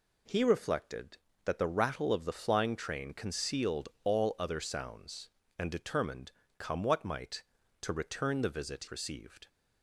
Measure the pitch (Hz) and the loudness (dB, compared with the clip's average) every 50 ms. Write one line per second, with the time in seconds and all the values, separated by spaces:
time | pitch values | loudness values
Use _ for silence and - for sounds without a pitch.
0 | _ _ _ _ _ - - 208 254 247 202 - - - 82 76 - _ - 58 | _ _ _ _ _ -2 2 4 6 6 6 6 6 0 0 0 0 _ -8 -8
1 | 65 - - _ _ _ _ _ _ - 90 - 92 85 85 98 110 131 139 - | -8 -12 -18 _ _ _ _ _ _ -2 2 2 2 2 6 4 4 4 2 -2
2 | 151 139 113 87 82 85 - - - - 110 107 110 117 117 - - - 80 69 | 2 2 2 2 0 -4 -6 -2 2 4 4 6 4 2 0 -2 -4 -6 -4 -4
3 | 69 69 73 - - 95 85 - - - 143 139 123 98 80 76 71 - _ _ | -6 -8 -10 -6 -6 -4 -4 -2 -2 -2 0 2 2 2 2 0 -4 -6 _ _
4 | _ 101 104 110 110 107 - - 90 82 82 78 - - - 78 65 62 57 53 | _ 2 4 4 4 2 0 -2 -2 -2 -2 -4 -2 -4 -4 -6 -6 -8 -12 -14
5 | 50 - - - - _ _ _ _ _ _ - 90 85 85 82 _ - - 151 | -14 -14 -14 -14 -14 _ _ _ _ _ _ -4 -4 -2 -2 -4 _ -2 0 0
6 | 117 73 65 64 65 - _ _ _ _ _ _ - - 80 85 98 123 151 - | 0 0 -4 -8 -12 -16 _ _ _ _ _ _ -4 -2 -2 0 2 2 2 2
7 | - 98 78 65 64 - - - - _ _ _ _ _ _ _ - - 85 80 | 0 -6 -4 -4 -6 -8 -10 -12 -12 _ _ _ _ _ _ _ -6 -4 -2 -2
8 | 76 _ - - 139 139 139 139 123 95 76 76 73 73 69 - - - - - | -2 _ -4 -2 0 0 2 2 0 0 -2 -4 -6 -6 -8 -10 -10 -10 -8 -8
9 | - - 78 60 53 - - - - _ _ _ _ _ _ _ | -6 -8 -8 -10 -12 -16 -20 -20 -20 _ _ _ _ _ _ _